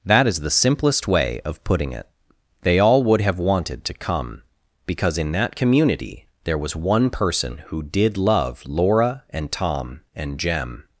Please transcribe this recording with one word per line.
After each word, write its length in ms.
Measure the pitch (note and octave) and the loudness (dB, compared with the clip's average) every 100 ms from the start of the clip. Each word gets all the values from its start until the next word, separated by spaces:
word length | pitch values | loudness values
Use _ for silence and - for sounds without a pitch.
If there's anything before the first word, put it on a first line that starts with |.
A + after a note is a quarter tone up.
That 220 | F#2 A2 C3 | 4 4 4
is 120 | E2 | 0
the 100 | D2+ | -2
simplest 580 | - B2 C3+ C#3+ C#3 - | 0 2 2 0 0 0
way 340 | F2+ B1+ A#1 | 2 2 -4
of 180 | D#2 D2+ | -8 -8
putting 280 | - F2 C#2+ | -2 0 0
it. 160 | A#1 - _ _ _ _ _ | -8 -14 _ _ _ _ _
They 160 | F#2 F2+ | 2 4
all 240 | G#2+ C3 | 6 6
would 180 | A#2 A2 | 4 4
have 180 | G2+ F2 | 2 0
wanted 440 | F2+ F#2+ D#2+ B1 | 0 0 -2 -8
to 80 | - | -10
come, 500 | - - E2+ B1 A1 _ _ _ _ | -10 -4 -4 -4 -12 _ _ _ _
because 320 | - F2 F#2 E2 | -8 -2 -2 0
in 140 | D2+ | -2
that 220 | E2+ A#2 | -2 -4
community 720 | - B2 C3+ D#3 E2+ - - _ _ | 0 2 4 4 0 -6 -14 _ _
there 140 | - D#2 | -4 -4
was 180 | D2+ | -4
one 340 | D#2+ E2+ G#2+ B2 | -4 0 2 2
person 520 | - F#2+ - B1+ B1 - | 0 -2 -2 -6 -10 -8
who 160 | D#2+ | -8
did 340 | D2 G2 G#2+ F#2+ | -4 0 0 2
love 460 | F#2+ G#2 B1+ A#1+ | 2 2 0 -8
Laura 580 | C2+ D2+ F#2 A2 A#2+ C3+ _ | -6 0 2 2 0 -4 _
and 220 | E2 D2 | -8 -6
Tom 500 | - F2+ C#2+ B1 C2+ _ | -4 -2 -2 -6 -12 _
and 240 | - D2 C#2 | -10 -8 -4
Jem. 460 | E2+ E2 B1 A#1+ - _ | -4 -4 -6 -12 -18 _